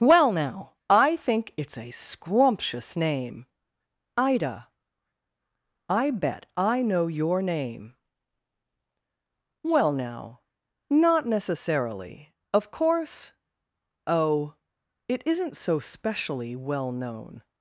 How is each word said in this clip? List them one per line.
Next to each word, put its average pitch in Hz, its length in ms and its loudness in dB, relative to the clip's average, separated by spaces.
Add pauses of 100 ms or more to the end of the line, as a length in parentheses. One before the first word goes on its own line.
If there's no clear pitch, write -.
"Well, 285 300 6
now, 156 420 -4 (160)
I 247 260 6
think 226 420 -2
it's 147 200 -8
a 120 140 -12
scrumptious - 1040 0
name. 135 480 -2 (720)
Ida!" 185 520 0 (1160)
"I 233 220 0
bet 165 380 -2 (100)
I 220 240 0
know 190 240 2
your 165 380 0
name!" 127 520 -4 (1700)
"Well, 277 320 4
now, 120 460 -6 (500)
not 320 380 4
necessarily. 143 1040 -4 (180)
Of 208 200 2
course 330 600 -2 (720)
Oh, 156 480 0 (540)
it 247 160 -2
isn't 330 320 -2
so 160 220 0
specially 131 760 -6
well 131 380 -4
known." 120 500 -8 (180)